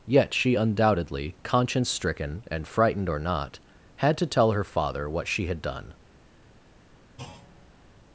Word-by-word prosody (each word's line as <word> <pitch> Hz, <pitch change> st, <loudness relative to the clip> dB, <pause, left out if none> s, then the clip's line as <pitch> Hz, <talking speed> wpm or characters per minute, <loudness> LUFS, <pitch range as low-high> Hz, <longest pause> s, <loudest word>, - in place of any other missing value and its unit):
Yet -, -, +4 dB
she 125 Hz, -1 st, +3 dB
undoubtedly, 100 Hz, -, +1 dB
conscience 125 Hz, 0 st, +1 dB
stricken 75 Hz, +9 st, -3 dB
and 80 Hz, -1 st, -6 dB
frightened 110 Hz, -4 st, +2 dB
or 80 Hz, -3 st, -2 dB
not, 75 Hz, -4 st, -4 dB, 0.4 s
had 150 Hz, +3 st, +3 dB
to 175 Hz, -, 0 dB
tell 115 Hz, -6 st, +4 dB
her 105 Hz, 0 st, 0 dB
father 75 Hz, -5 st, -3 dB
what 85 Hz, +3 st, -5 dB
she -, -, 0 dB
had -, -, -5 dB
done. -, -, -8 dB
100 Hz, 135 wpm, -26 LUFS, 80-120 Hz, 0.4 s, Yet